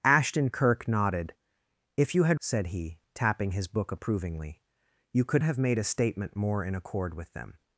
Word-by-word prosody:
Ashton 140 0 +6
Kirk 120 -1 +2
nodded. 100 -7 0 0.6
"If 145 +4 +2
you 180 - +7
had," 165 -2 +4
said 105 -11 -2
he, 85 -2 -8
tapping 105 -4 0
his 95 0 -3
book 105 +2 -3
approvingly, 80 -7 -5 0.5
"you 125 0 +3
could 150 0 +3
have 155 -4 +1
made 125 -3 +2
a 105 - +1
statement 105 -6 -2
more 105 -1 -1
in 95 +1 -4
accord 90 -2 -5
with 85 +1 -12
them." - - -13
105 Hz, 180 wpm, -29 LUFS, 90-125 Hz, 0.6 s, you